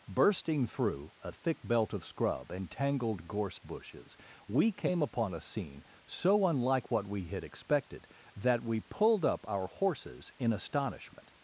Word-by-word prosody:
Bursting 160 - +3
through 105 - -2
a - - -7
thick 165 -2 -2
belt 115 -3 +2
of - - -3
scrub 65 - -2
and 90 -1 -5
tangled 120 - -1
gorse 105 -2 -3
bushes, - - -12 0.3
we 150 - +4
came 180 -3 0
upon 115 -9 0
a 80 - -5
scene 75 -9 -6 0.2
so 195 +2 +3
unlike 130 -5 +2
what 100 - +1
we 100 -2 -4
had - - -5
expected - - -2 0.3
that 120 +3 +2
we 115 -1 -1
pulled 215 - +3
up - - +1
our 95 -2 -1
horses 195 - -2
in 115 -3 +2
astonishment. 140 +5 -3
120 Hz, 155 wpm, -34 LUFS, 100-150 Hz, 0.3 s, we